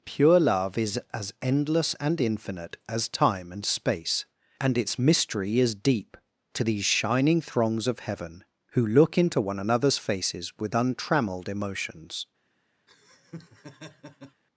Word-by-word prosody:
Pure 165 +5 +5
love 95 - +1
is 110 0 -1
as 100 -3 -6
endless 145 +5 +1
and 155 +4 -2
infinite 105 -8 -4
as 115 0 -1
time 90 -4 0
and 100 +2 -9
space, 80 - 0 0.3
and 135 -3 +1
its 115 -2 0
mystery 120 - +2
is 120 -4 +3
deep 105 0 -1 0.4
to - - -1
these 105 -3 -1
shining 130 +12 +3
throngs 110 -5 -1
of 125 - -1
Heaven 85 -3 -9 0.3
who 125 -3 +2
look 150 +11 +5
into 175 -5 +3
one 100 -1 -5
another's 120 +7 +2
faces 90 -4 -3
with 110 +2 -5
untrammeled 115 -6 -1
emotions. 100 -1 -6
115 Hz, 130 wpm, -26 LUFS, 100-135 Hz, 0.4 s, Pure